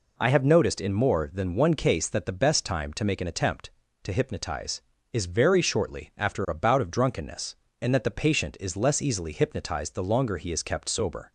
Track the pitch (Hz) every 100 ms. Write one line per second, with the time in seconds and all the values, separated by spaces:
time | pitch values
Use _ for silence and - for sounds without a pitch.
0 | _ _ 120 143 135 165 113 - 98 98
1 | 131 87 73 92 92 87 160 160 151 85
2 | - 107 - 92 135 156 - 85 73 -
3 | 104 95 87 - 135 76 - _ _ _
4 | - 95 123 98 - 71 - - _ _
5 | _ 123 90 92 147 190 165 110 90 69
6 | - - 101 - 92 80 113 135 92 117
7 | 127 - 69 - - - _ _ 123 131
8 | 117 - 151 147 - - 95 90 123 147
9 | 143 101 82 76 156 92 - 76 76 -
10 | 92 117 131 90 85 80 - 82 - -
11 | 92 - -